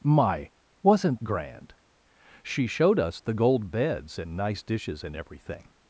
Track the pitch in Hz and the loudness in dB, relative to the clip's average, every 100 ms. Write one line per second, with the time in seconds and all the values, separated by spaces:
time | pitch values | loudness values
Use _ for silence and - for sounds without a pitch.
0 | 143 151 110 82 71 _ _ _ 190 208 | 6 6 4 0 -8 _ _ _ 4 6
1 | 175 123 107 95 71 60 - - _ _ | 4 0 -2 -4 -6 -14 -20 -20 _ _
2 | _ _ _ - - - 120 - 170 208 | _ _ _ -20 -8 -4 -4 2 2 4
3 | 85 - - 107 117 131 98 110 151 131 | 0 -4 -4 2 4 2 0 -2 -2 -4
4 | 78 - 82 85 101 101 - 110 - 76 | -8 -10 -8 -4 -4 -4 -4 -4 -4 -8
5 | 85 76 82 78 - 73 - _ | -8 -10 -12 -14 -12 -12 -14 _